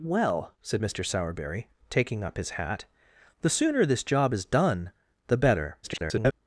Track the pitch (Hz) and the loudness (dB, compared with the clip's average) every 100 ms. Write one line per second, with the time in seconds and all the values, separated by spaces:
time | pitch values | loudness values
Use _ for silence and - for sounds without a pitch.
0 | 160 196 175 85 - _ - 104 104 - | 0 0 2 0 -4 _ -6 -2 -2 -4
1 | 90 98 85 85 71 92 - _ _ 135 | -2 -2 -2 -4 -6 -8 -10 _ _ -2
2 | 120 107 95 - 87 - 80 101 - _ | 0 -4 -6 -6 -8 -6 -6 -6 -10 _
3 | _ _ - _ 165 - 311 285 170 120 | _ _ -20 _ 0 2 2 2 2 2
4 | - 139 135 107 - 127 180 90 90 _ | 0 2 2 0 0 2 2 0 -6 _
5 | _ _ - 123 135 95 73 - - - | _ _ -2 4 4 4 0 -8 -10 -6
6 | 80 - - - | -2 2 2 0